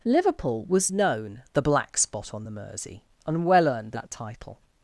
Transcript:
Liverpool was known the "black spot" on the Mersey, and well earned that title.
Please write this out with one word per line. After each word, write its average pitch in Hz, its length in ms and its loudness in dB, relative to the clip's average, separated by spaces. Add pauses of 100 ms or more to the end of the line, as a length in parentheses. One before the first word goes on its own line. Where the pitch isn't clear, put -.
Liverpool 233 640 2
was 185 240 2
known 127 520 -2 (140)
the 147 60 4
"black 139 380 2
spot" - 380 -4
on 107 100 -10
the 110 80 -12
Mersey, 104 540 -14 (200)
and 165 200 -2
well 175 240 6
earned 110 240 -4
that - 180 -10
title. 107 480 -14 (240)